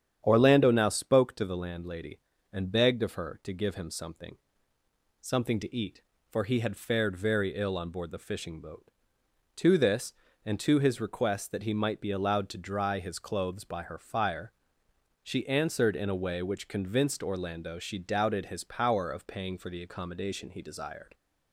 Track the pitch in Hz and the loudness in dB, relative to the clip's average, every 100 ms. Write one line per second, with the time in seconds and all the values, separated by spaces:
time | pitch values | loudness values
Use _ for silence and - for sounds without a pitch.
0 | _ _ 110 113 135 143 135 117 107 - | _ _ 6 8 10 10 8 6 4 0
1 | - 135 123 - 95 90 87 85 85 85 | 6 6 6 -2 -4 -4 -4 -8 -8 -10
2 | 82 - _ _ _ 95 92 110 123 123 | -10 -16 _ _ _ -6 -2 4 4 4
3 | 104 - 82 - - 90 101 98 82 - | -4 -4 -8 -10 -10 -4 -4 -4 -8 -8
4 | 82 85 85 - _ _ _ _ _ _ | -10 -12 -16 -16 _ _ _ _ _ _
5 | _ _ - 127 120 113 101 123 98 - | _ _ -4 -2 0 -2 -2 -4 -4 -8
6 | _ _ _ 113 101 123 113 98 - 113 | _ _ _ -4 0 0 0 -4 0 2
7 | 107 90 110 107 98 98 101 92 85 90 | 2 0 0 2 0 0 -2 -2 -4 -6
8 | 85 82 - 101 - 80 78 - _ _ | -8 -10 -8 -8 -6 -12 -14 -16 _ _
9 | _ _ _ _ _ - 160 185 110 113 | _ _ _ _ _ 2 4 6 4 2
10 | - _ _ _ 107 107 - 147 139 117 | -4 _ _ _ -6 -2 4 4 4 2
11 | 110 - 113 101 - - 107 107 107 107 | -6 0 0 0 -4 -6 -2 0 0 -2
12 | 101 98 98 104 98 92 87 101 101 98 | -4 0 2 2 0 -10 -6 -2 -2 -2
13 | 90 85 - 101 92 95 - 85 85 80 | -6 -10 -6 -2 -2 -6 -10 -10 -8 -14
14 | - 117 101 80 101 _ _ _ _ _ | -6 -2 -2 -2 -10 _ _ _ _ _
15 | _ _ - 131 - 139 160 - 117 80 | _ _ -4 -4 0 0 0 2 2 2
16 | 98 92 92 87 92 98 - 104 92 117 | -2 -2 -2 -2 -2 -4 -4 -4 0 0
17 | 143 - 95 92 87 85 82 85 - 101 | 0 -2 -4 -4 -4 -6 -8 -10 -8 -8
18 | 87 104 110 101 90 92 - - 120 107 | -2 0 2 0 -4 -10 -10 -2 2 2
19 | 85 71 - 101 95 90 90 87 87 - | 0 -8 -10 -8 -6 -6 -8 -10 -10 -10
20 | 87 87 98 92 - 90 78 78 76 78 | -8 -6 -6 -6 -10 -12 -12 -10 -10 -10
21 | - _ _ _ _ | -18 _ _ _ _